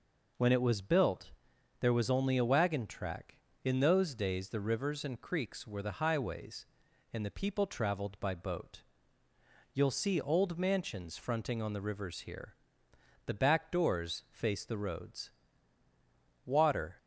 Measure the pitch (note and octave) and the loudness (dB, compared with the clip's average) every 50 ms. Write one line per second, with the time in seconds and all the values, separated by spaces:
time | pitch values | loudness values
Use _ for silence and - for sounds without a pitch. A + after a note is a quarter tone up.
0 | _ _ _ _ _ _ _ _ B2 B2 B2+ B2 B2+ A#2+ A2+ G2+ F#2+ - E3 F#3+ | _ _ _ _ _ _ _ _ 4 4 4 6 4 2 2 0 0 2 4 6
1 | F3+ A#2 F#2 - - - - _ _ _ _ _ _ _ _ _ - B2 A#2+ A#2+ | 6 4 2 0 -8 -20 -20 _ _ _ _ _ _ _ _ _ 2 4 4 4
2 | A2+ A#2 B2+ C3 C3+ C3 C3 B2+ A#2+ A#2 C3 D3 F3 F3 E3 C3+ A2+ - - - | 2 2 2 2 2 2 2 2 4 4 4 4 4 2 2 -2 -4 -6 -8 -6
3 | - E2+ D#2+ - - - _ _ _ _ _ _ _ C3 B2+ C3 C3+ D#3 F#3 F#3+ | -6 -6 -6 -6 -10 -16 _ _ _ _ _ _ _ 0 2 4 4 6 6 4
4 | F#3+ D#3+ C3 A2 G#2 F#2+ F#2 F#2 F#2+ - - G#2+ G2+ A2 A2+ A2+ C3 C#3+ D3 C#3+ | 2 0 -2 -2 0 0 0 -2 -4 -4 -4 -4 0 0 0 0 0 -4 -4 -4
5 | - C#3 B2+ - - - F#3 E3 A#2+ - - - - A2 G#2 G2+ G2 G#2+ F#2+ - | -6 -6 -8 -8 -6 -4 -2 -2 -2 -4 -8 -14 -12 -8 -6 -4 -4 -4 -4 -2
6 | D#3 D#3+ D#3+ D3 A#2+ F2+ E2 E2 - G#2+ - - - _ _ _ _ _ _ _ | 0 0 2 0 0 -2 -4 -6 -10 -12 -14 -16 -16 _ _ _ _ _ _ _
7 | _ _ - A2+ G#2+ G2+ _ - G3+ G3+ - - G3+ F#3+ - - A#2 G2+ G2+ F#2+ | _ _ -4 -4 -4 -4 _ -2 -4 -2 0 0 -2 -2 -2 -2 -2 -2 0 -2
8 | G2+ G2+ G#2 _ - G2 F#2+ F2 - G2 F2 F2 - - - - _ _ _ _ | -4 -6 -6 _ -4 -4 -4 -2 -4 -4 -4 -4 -6 -12 -18 -20 _ _ _ _
9 | _ _ _ _ _ _ _ _ _ _ - - _ _ _ C3+ C#3+ C#3 - - | _ _ _ _ _ _ _ _ _ _ -20 -20 _ _ _ 2 2 2 2 0
10 | - G3+ G3 D#3 - F#2+ D#3 F3+ G3 F3 E3+ E3 F#3 F#3+ G3 F#3+ E3 - - F#2+ | 0 0 0 0 0 2 2 2 2 0 0 -2 0 0 0 0 -2 -4 -8 -8
11 | F2 E2 - - - - A#2+ A2+ A2 - A#2+ A2+ A2 G#2+ G#2 G2+ G2 G#2 G2+ G2 | -8 -8 -12 -8 -4 -2 -2 -2 -2 -2 -2 -2 -2 -2 -2 -2 -2 -4 -4 -4
12 | G2+ F2+ - - - - F2 - - - - _ _ _ _ _ _ _ _ _ | -6 -6 -6 -10 -10 -10 -10 -10 -12 -14 -16 _ _ _ _ _ _ _ _ _
13 | _ _ _ _ _ - G#2+ G2+ C3 C#3 D#3 D#3+ - - - F3+ F3 B2+ F#2+ E2+ | _ _ _ _ _ -8 -2 2 4 4 4 2 0 -2 0 2 2 2 2 0
14 | E2+ E2 - - _ _ _ - - A2 G2+ - - - A#2 G#2 G#2 F#2+ E2 E2 | -2 -6 -8 -10 _ _ _ -2 -2 -2 0 -2 -4 -6 -4 -4 -2 -4 -4 -6
15 | F#2 G2 - - - - _ _ _ _ _ _ _ _ _ _ _ _ _ _ | -8 -12 -14 -16 -16 -16 _ _ _ _ _ _ _ _ _ _ _ _ _ _
16 | _ _ _ _ _ _ _ _ _ C3 C3 D3 D#3+ D#3 B2+ F2+ D#2 D#2+ - - | _ _ _ _ _ _ _ _ _ 0 4 4 4 4 4 0 -4 -6 -10 -18
17 | _ | _